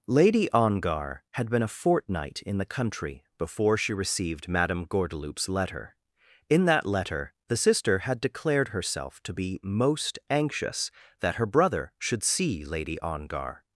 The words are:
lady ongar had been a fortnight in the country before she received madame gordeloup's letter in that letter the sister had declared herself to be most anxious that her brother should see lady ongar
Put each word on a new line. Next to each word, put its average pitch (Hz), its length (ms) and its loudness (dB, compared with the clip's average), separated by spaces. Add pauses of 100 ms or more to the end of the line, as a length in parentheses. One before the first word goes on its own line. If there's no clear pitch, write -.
lady 190 440 6
ongar 87 800 2
had 117 180 -4
been 117 120 2
a 110 60 0
fortnight 92 760 0
in 101 140 -4
the 98 80 -2
country 87 580 -6 (140)
before 107 400 0
she 110 160 -2
received 90 540 -2
madame 87 380 0
gordeloup's 78 640 -4
letter 92 480 -4 (540)
in 175 160 6
that 160 220 2
letter 92 460 -2 (160)
the 120 60 2
sister 113 440 4
had 127 200 -4
declared 139 500 0
herself 78 540 -6
to - 80 -10
be 92 300 -4
most 120 560 0 (120)
anxious - 600 -2 (300)
that 87 160 -2
her 117 100 0
brother 127 540 2
should - 240 -2
see 107 420 0
lady 80 360 -4
ongar 73 640 -6 (120)